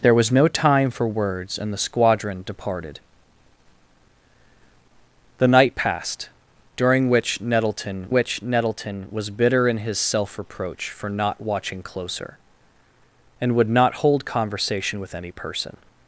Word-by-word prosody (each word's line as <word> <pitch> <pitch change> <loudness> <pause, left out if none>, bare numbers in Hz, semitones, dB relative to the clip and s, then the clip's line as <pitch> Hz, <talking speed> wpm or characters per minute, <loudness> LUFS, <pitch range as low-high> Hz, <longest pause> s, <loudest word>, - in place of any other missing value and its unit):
There 120 -2 +7
was 115 0 +4
no 135 +5 +7
time 140 -4 +4
for 120 -1 -2
words, 100 -4 -3
and 105 0 -5
the 100 - -6
squadron 105 -6 +2
departed. 90 -7 -8 2.4
The 130 - +4
night 130 0 +7
passed, - - -3 0.5
during 130 +1 +3
which 120 -1 +2
Nettleton 105 -4 -2
which 125 -4 +1
Nettleton 110 -4 -3
was 105 0 -6
bitter 120 +4 +3
in 115 - 0
his 110 -2 -4
self 105 -1 0
reproach - - -8
for 105 - -8
not 105 0 -2
watching 100 -3 -4
closer, 90 -1 -9 1.0
and 125 -1 0
would 115 -2 +4
not 125 +2 +4
hold 145 -3 +2
conversation 105 -2 -2
with 95 -2 -11
any 85 +1 -10
person. - - -7
110 Hz, 135 wpm, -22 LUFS, 100-125 Hz, 2.4 s, There